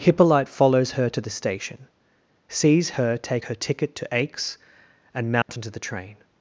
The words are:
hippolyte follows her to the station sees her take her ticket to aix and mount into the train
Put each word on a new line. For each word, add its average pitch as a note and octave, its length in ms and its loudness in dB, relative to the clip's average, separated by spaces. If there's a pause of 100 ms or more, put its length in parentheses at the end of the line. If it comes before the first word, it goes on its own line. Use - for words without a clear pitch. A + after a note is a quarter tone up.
hippolyte D#3+ 480 4
follows C3 440 4
her B2 180 0
to B2 100 -4
the G#2+ 80 -10
station - 560 -6 (640)
sees D#3+ 480 2
her A#2+ 200 0
take - 280 -4
her A#2 120 -8
ticket - 420 -4
to - 160 -10
aix - 440 -4 (560)
and A#2 160 -4
mount A#2 280 0
into A2+ 160 -10
the A2 80 -12
train G#2 380 -10 (240)